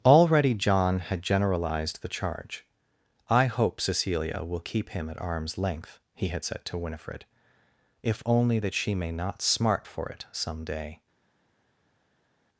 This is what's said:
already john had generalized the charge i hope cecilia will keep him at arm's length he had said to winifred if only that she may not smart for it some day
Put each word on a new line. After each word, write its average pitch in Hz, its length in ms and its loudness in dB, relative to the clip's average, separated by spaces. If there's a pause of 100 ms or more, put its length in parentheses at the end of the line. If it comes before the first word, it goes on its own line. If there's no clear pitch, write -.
already 147 520 6
john 95 420 2
had 90 240 -4
generalized 85 800 0
the - 60 -10
charge - 580 -8 (640)
i 123 160 4
hope 110 340 0
cecilia 82 640 -2
will 85 160 -4
keep - 300 -4
him 80 200 -6
at - 120 -10
arm's 82 380 -4
length 87 400 -4 (160)
he 92 140 -2
had 82 140 -6
said - 260 -8
to - 100 -8
winifred 82 480 -8 (760)
if 113 240 -2
only 120 360 4
that 101 120 -2
she - 220 -2
may 87 160 -2
not 85 300 -4
smart - 440 2
for - 220 -8
it - 240 -12
some 80 320 -6
day 78 380 -8 (1600)